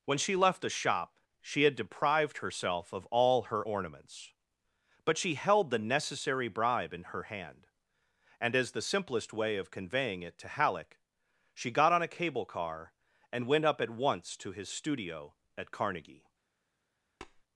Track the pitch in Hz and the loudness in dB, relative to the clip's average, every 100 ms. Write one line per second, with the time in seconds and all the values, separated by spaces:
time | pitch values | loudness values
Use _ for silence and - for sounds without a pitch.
0 | - 143 - 190 185 175 117 - 143 98 | 0 0 2 6 4 4 -4 0 2 2
1 | 85 _ _ _ - 147 147 120 104 - | -2 _ _ _ -4 4 4 4 -8 0
2 | 147 156 151 - 98 - 101 87 - 98 | 2 4 2 -2 -6 -2 -2 -2 -4 -10
3 | - 120 127 127 107 107 107 101 87 71 | -2 4 6 4 2 -4 -2 -4 -6 -12
4 | - - - _ _ _ _ _ _ _ | -18 -18 -18 _ _ _ _ _ _ _
5 | - 160 185 135 170 208 160 117 107 139 | -2 0 -2 0 4 4 4 0 2 0
6 | - 143 - 131 120 - 117 120 82 85 | 0 -6 -2 -2 -2 0 2 2 -2 -8
7 | 87 95 - 104 80 65 _ _ _ _ | -8 -10 -8 -10 -10 -16 _ _ _ _
8 | _ _ _ _ 117 127 120 113 - 202 | _ _ _ _ 0 2 0 -4 -2 -2
9 | 185 117 - 107 110 101 90 104 90 127 | 0 -2 -2 -2 0 0 -4 -8 -2 -2
10 | 131 92 85 - 95 - 147 90 76 - | 0 -4 -8 -12 -12 0 0 0 -10 -20
11 | _ _ _ _ _ - 127 120 156 175 | _ _ _ _ _ -10 -2 4 6 6
12 | 165 - 170 127 95 95 82 80 82 _ | 0 -2 -2 -2 -4 -4 -4 -6 -12 _
13 | _ _ _ 120 120 151 156 143 117 113 | _ _ _ -6 2 4 4 2 -4 0
14 | 135 101 - - 104 95 92 - 156 135 | 0 0 -6 -10 -10 -8 -10 -8 -4 -4
15 | 90 80 73 _ _ - 92 - 107 87 | -6 -10 -12 _ _ -14 -12 -2 -2 -2
16 | - 67 _ _ _ _ _ _ _ _ | -10 -20 _ _ _ _ _ _ _ _
17 | _ _ - _ _ | _ _ -20 _ _